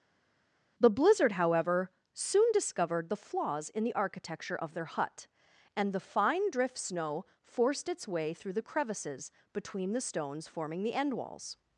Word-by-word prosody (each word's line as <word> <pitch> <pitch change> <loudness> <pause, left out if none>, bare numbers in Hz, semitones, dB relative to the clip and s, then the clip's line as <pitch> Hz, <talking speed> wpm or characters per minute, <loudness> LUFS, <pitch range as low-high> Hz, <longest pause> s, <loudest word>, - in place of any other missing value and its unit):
The 240 -2 +9
blizzard, 295 - +7
however, 175 +1 +3 0.2
soon 440 +4 +5
discovered 170 - +1
the 210 - -1
flaws 210 - -3
in 220 0 -2
the 240 - -1
architecture 185 -5 -3
of 165 -2 -7
their 165 -2 -5
hut, - - -3 0.5
and 200 -1 0
the 190 - -2
fine 340 - +2
drift 255 -4 0
snow 160 -2 -3 0.2
forced 260 +4 0
its 355 - -4
way 165 -5 -2
through 185 +4 -8
the 220 - -1
crevices 200 - -4 0.2
between 200 0 -4
the 255 - 0
stones 155 - -4
forming 165 +3 -5
the 230 - -1
end 275 0 +1
walls. 230 - -7
200 Hz, 160 wpm, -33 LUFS, 165-250 Hz, 0.5 s, The